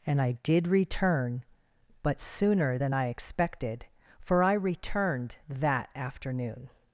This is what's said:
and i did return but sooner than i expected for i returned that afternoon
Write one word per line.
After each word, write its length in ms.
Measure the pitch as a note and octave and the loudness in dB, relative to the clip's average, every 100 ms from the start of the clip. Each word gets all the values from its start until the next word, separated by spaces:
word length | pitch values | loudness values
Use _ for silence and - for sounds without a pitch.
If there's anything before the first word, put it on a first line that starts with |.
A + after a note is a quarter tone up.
and 160 | - C#3+ | 0 2
i 160 | B2+ B2 | 2 0
did 240 | - E3 E3+ | 2 2 4
return 760 | G3 F#3 - F#3+ D#3 B2 B2 - _ _ _ _ - | 2 2 0 2 2 0 -6 -10 _ _ _ _ -6
but 160 | D3+ C#3 | -4 0
sooner 580 | - - G3+ G3+ C#3+ | 0 2 4 4 2
than 200 | B2+ C#3 | 0 0
i 160 | C3+ B2 | 0 -2
expected 760 | A#2+ - - - - A#2+ A#2 - _ _ - | -2 -4 0 -2 -2 -8 -8 -14 _ _ -20
for 240 | - F3+ | 0 4
i 100 | F#3 | 4
returned 840 | G#3 F#3 E3+ - G3+ G3 C3 B2 - - | 2 0 -4 -2 0 0 -2 -4 -10 -12
that 400 | C3 D3+ B2+ - | -2 0 0 -4
afternoon 760 | C3+ B2+ - C3+ B2+ A#2+ A2 B2+ _ _ | -8 -8 -8 -6 -4 -4 -8 -16 _ _